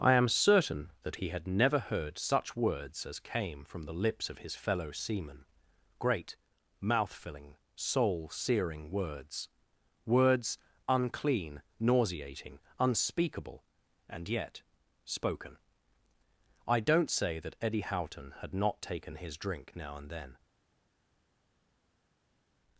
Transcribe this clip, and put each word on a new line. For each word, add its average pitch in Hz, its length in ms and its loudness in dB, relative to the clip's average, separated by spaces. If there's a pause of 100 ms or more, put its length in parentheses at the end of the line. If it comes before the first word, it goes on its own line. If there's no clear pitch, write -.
I 131 120 8
am 123 140 8
certain 98 640 4 (120)
that - 140 -4
he 90 120 -2
had 85 180 -4
never 117 300 4
heard 87 400 -2
such - 380 -2
words 76 500 -2
as 73 140 -8
came 82 440 -6
from 82 200 -10
the 76 100 -8
lips 104 380 0
of - 80 -12
his 82 160 -10
fellow 90 360 -2
seamen 73 540 -6 (520)
great 117 380 -2 (440)
mouth 107 320 2
filling, 71 440 -12 (200)
soul 92 560 0
searing 82 580 -2
words 78 600 -4 (560)
words 127 500 4 (320)
unclean, 123 760 0 (160)
nauseating, 87 840 0 (200)
unspeakable, 127 840 0 (460)
and 85 200 -8
yet 104 340 -4 (420)
spoken. - 540 -4 (1080)
I 117 140 4
don't 156 300 4
say 85 280 0
that 80 240 -8
Eddie 110 220 2
Houghton 80 560 -4
had 71 140 -8
not 101 280 0
taken 82 340 -8
his 78 200 -8
drink 85 400 -6
now 73 220 -8
and 71 120 -12
then. 71 260 -10 (2500)